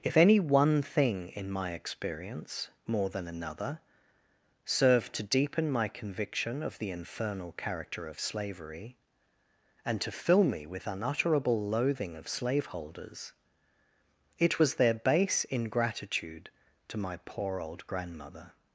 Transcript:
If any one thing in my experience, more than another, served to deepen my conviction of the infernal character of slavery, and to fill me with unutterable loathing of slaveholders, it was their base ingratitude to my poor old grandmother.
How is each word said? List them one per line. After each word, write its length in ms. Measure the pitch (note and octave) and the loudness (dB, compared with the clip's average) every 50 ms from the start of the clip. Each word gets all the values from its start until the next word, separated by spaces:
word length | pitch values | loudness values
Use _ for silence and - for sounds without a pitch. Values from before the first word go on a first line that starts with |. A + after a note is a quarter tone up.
| - | -2
If 140 | B2+ - | 4 6
any 220 | D#3 E3+ G3 G#3+ G#3 | 8 8 10 8 6
one 420 | F3+ D3 C#3 C#3 C#3+ D3+ D3+ D3 | 6 6 6 6 6 6 6 4
thing 480 | C#3 - - D#3 C#3 B2 G2+ F#2 F2 F#2 - | 2 2 2 2 2 2 2 -2 -6 -8 -8
in 160 | G2+ F#2+ G2 | -8 -6 -4
my 220 | F#2+ F#2+ F#2+ F2+ E2+ | -2 -2 -2 -2 -4
experience, 960 | E2+ _ - - _ G#2 F#2 D#2 D#2 F2 G2+ B2 D3+ - - - - - - _ _ _ | -6 _ -10 -8 _ -4 -4 -4 -4 -8 -8 -8 -10 -10 -10 -10 -10 -10 -10 _ _ _
more 240 | - A2+ G#2+ G2 F#2+ | -2 0 0 0 0
than 180 | - G2 F2 E2+ | -2 -4 -6 -4
another, 540 | E2+ E2+ E2+ D#2+ D#2 - G2+ A#2+ D#3 D#3+ _ _ _ _ _ _ _ _ _ _ _ _ _ _ _ _ _ | -6 -6 -6 -6 -6 -4 -4 -6 -6 -8 _ _ _ _ _ _ _ _ _ _ _ _ _ _ _ _ _
served 500 | - - - C3+ B2+ B2+ A#2+ A2 - - | -6 0 4 6 6 6 6 2 -2 -8
to 80 | - | -8
deepen 480 | A2 G2+ - C3 C#3+ C#3+ - - D#3+ D3+ | -4 2 2 2 2 2 0 0 0 2
my 200 | C3+ A#2+ A2 G2+ | 2 0 0 -2
conviction 720 | - - - G2+ F#2 G2+ G#2 - - - - A#2 B2 D3 | -4 -6 -8 -8 -4 -4 -6 -4 -4 -6 -4 -4 -4 -4
of 160 | D#3 C3 - - | -6 -6 -4 -4
the 120 | A2 G2 | -6 -4
infernal 640 | F2+ F2 F2 - - - A2+ G#2+ G2+ F#2+ F2+ E2+ | -4 -6 -8 -10 -6 -4 -4 -4 -2 -4 -6 -8
character 560 | - - - G#2+ F#2+ E2 D#2+ _ - - E2+ D#2 | -10 -6 -6 -4 -4 -4 -6 _ -10 -10 -8 -10
of 100 | D2+ - | -8 -8
slavery, 800 | - - - G#2+ G#2 G2+ F#2+ F2 D#2+ D#2 D#2 E2 G2+ A#2+ B2+ _ _ _ _ _ _ _ _ _ _ _ _ _ _ _ _ _ _ | -8 -6 -4 -4 -4 -4 -6 -8 -10 -10 -10 -12 -12 -14 -16 _ _ _ _ _ _ _ _ _ _ _ _ _ _ _ _ _ _
and 160 | B2+ A2+ G#2 | -2 -2 -2
to 120 | - A2 | -2 -6
fill 320 | - - - - F3 G3+ G3 | -8 -2 4 6 6 8 6
me 220 | C#3+ G2 D#2 D2 | 4 2 -2 -6
with 200 | D#2 F2+ F#2 - | -8 -8 -6 -4
unutterable 840 | A2 F#2+ F#2+ G#2+ B2+ D3 - - F3 D#3 C#3+ C3+ B2 A#2+ G#2+ G#2 G2+ | -4 -4 -2 -2 -2 -2 0 2 2 2 2 4 2 2 2 2 0
loathing 480 | G#2+ A2+ B2 C#3 C#3+ - G#2 F2 E2 | 0 2 2 2 0 0 -4 -6 -6
of 140 | D#2+ D#2 - | -10 -8 -8
slaveholders, 1040 | - - B2 A#2+ C3+ D3 C3+ - - E2+ D2+ D2+ E2+ F2 E2+ - - - - - _ _ _ _ _ _ _ _ _ _ _ _ _ _ _ _ _ _ _ _ _ _ | -6 -4 -2 0 0 0 -2 -4 -8 -8 -8 -8 -10 -12 -12 -12 -12 -14 -14 -16 _ _ _ _ _ _ _ _ _ _ _ _ _ _ _ _ _ _ _ _ _ _
it 240 | E3+ E3 - - | 2 2 4 4
was 160 | D#3+ C3+ - | 2 2 4
their 180 | - B2+ A#2 A2+ | 4 4 4 4
base 520 | A2 _ C3 C#3 F3 G3 F#3+ - - - | 4 _ 2 4 4 2 2 0 -4 -2
ingratitude 1040 | - C#3 A#2+ A#2 G#2+ G#2 A#2+ A#2 A#2 - - G#2 - - - - D#2+ D#2+ E2 - - _ _ _ _ _ _ _ - | -2 -2 -2 -2 0 0 0 0 0 -2 -6 -8 -6 -6 -6 -6 -6 -12 -12 -16 -18 _ _ _ _ _ _ _ -10
to 80 | - | -6
my 200 | A2 G2 F#2 F2+ E2+ _ | -6 -4 -4 -6 -8 _
poor 340 | - - - G2+ G2 F#2+ F#2 | -10 -6 -4 -4 -2 -2 -4
old 280 | E2 D#2+ E2+ E2 - | -4 -6 -8 -12 -8
grandmother. 680 | - F#2+ F#2 F2+ F2 E2+ D#2 C#2+ C#2+ F2 F2 E2+ E2+ _ _ _ _ | -6 -4 -4 -4 -4 -8 -10 -12 -12 -14 -16 -16 -18 _ _ _ _